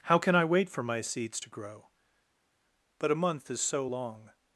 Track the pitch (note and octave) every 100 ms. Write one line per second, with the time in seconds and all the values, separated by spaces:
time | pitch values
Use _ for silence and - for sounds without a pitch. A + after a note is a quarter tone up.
0 | - E3+ - F3+ E3 F3 F#3 - A#2+ A#2
1 | G#2+ C3 A2+ - A#2+ A2+ G#2 G#2+ - _
2 | _ _ _ _ _ _ _ _ _ _
3 | D3+ D#3 F3+ D3+ - A#2+ - D3 C3 B2
4 | B2 A2 A2 _ _